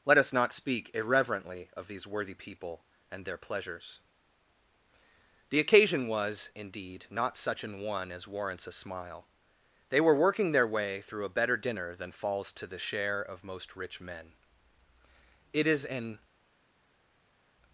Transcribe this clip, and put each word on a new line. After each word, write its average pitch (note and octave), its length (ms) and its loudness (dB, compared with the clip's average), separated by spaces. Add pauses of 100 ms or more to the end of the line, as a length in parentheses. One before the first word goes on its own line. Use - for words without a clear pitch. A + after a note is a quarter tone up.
Let C#3+ 140 8
us C3+ 160 4
not B2 200 4
speak B2 420 -4
irreverently A2 800 0
of F2+ 100 -12
these G2 200 -12
worthy G2+ 260 -6
people F2+ 520 -12 (260)
and F#2+ 140 -10
their F2+ 120 -6
pleasures. F#2 640 -8 (1500)
The C#3+ 100 2
occasion D#3+ 480 6
was, G#2+ 480 -2
indeed, F#2+ 560 -12
not A#2 260 -2
such - 260 -2
an G#2 180 -8
one G2 300 -4
as F2+ 160 -10
warrants G2 400 -4
a F2+ 40 -8
smile. F2+ 560 -8 (600)
They C3 100 4
were D#3+ 160 8
working F#3 360 4
their C3 160 6
way G#2 340 -2
through G#2 240 -6
a F#2+ 60 -6
better A#2+ 260 2
dinner G2+ 380 -4
than F2+ 160 -8
falls G2+ 420 -2
to - 140 -10
the F2+ 120 -10
share G2+ 420 -2
of F#2 220 -8
most F#2 320 -10
rich F#2 240 -8
men. E2+ 340 -12 (1200)
It D3+ 140 2
is C#3+ 180 2
an A2+ 340 -8 (1500)